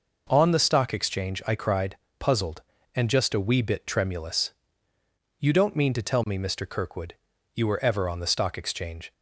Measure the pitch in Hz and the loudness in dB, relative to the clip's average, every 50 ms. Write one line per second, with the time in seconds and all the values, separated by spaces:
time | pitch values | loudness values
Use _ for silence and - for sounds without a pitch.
0 | _ _ _ _ _ - 135 143 160 175 170 156 - - - 139 127 - - 101 | _ _ _ _ _ 2 4 4 6 6 4 2 2 4 4 2 2 0 -2 -4
1 | - - - 98 95 95 95 - - - 113 - - 110 98 95 95 98 - _ | -4 -4 -4 -4 -4 -4 -4 -4 -2 -2 -2 0 0 0 0 0 0 -4 -6 _
2 | _ _ _ _ - 143 131 104 98 82 78 - _ _ _ _ _ _ _ 127 | _ _ _ _ 0 0 2 2 0 -4 -6 -10 _ _ _ _ _ _ _ 0
3 | 123 110 135 131 - - - 107 95 101 127 131 113 104 104 - _ - - 110 | 0 2 2 2 2 2 0 0 2 2 2 2 2 0 -2 -2 _ -2 -2 0
4 | 95 95 90 85 78 85 - - - - _ _ _ _ _ _ _ _ _ _ | 0 0 -4 -6 -6 -4 -2 -4 -4 -4 _ _ _ _ _ _ _ _ _ _
5 | _ _ _ _ _ _ _ _ - 143 147 180 202 208 - 151 143 139 120 120 | _ _ _ _ _ _ _ _ 0 4 4 4 4 4 2 2 2 2 2 0
6 | 101 - - 123 113 104 98 95 95 92 - - 95 - - - 92 - - 87 | -2 0 0 0 0 0 -2 -2 -2 -4 -4 -4 -6 -6 -4 -4 -4 -4 -6 -10
7 | 82 85 - _ _ _ _ _ _ _ _ - 113 104 104 - - 123 104 101 | -10 -10 -14 _ _ _ _ _ _ _ _ -2 0 0 0 2 0 0 2 2
8 | 92 90 85 87 87 - - - 104 90 - - 80 - - - 90 82 82 80 | -2 -2 -2 -4 -2 -2 0 0 0 -2 -2 -6 -8 -8 -8 -8 -8 -8 -10 -12
9 | - - _ _ | -14 -16 _ _